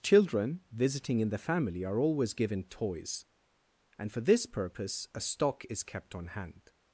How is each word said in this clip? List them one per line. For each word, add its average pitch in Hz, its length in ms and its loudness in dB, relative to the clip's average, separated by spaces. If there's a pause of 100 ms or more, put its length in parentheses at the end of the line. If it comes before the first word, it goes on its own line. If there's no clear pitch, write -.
Children 165 580 4 (100)
visiting 127 480 0
in 110 100 2
the 104 80 -2
family 104 460 -2
are 98 160 -2
always 143 340 2
given 101 300 0
toys, 85 640 -6 (760)
and 104 120 -6
for 120 100 -4
this 208 240 4
purpose - 680 -6
a 127 80 -6
stock - 460 0
is 110 160 -6
kept - 320 -10
on 87 120 -8
hand. 87 440 -10 (220)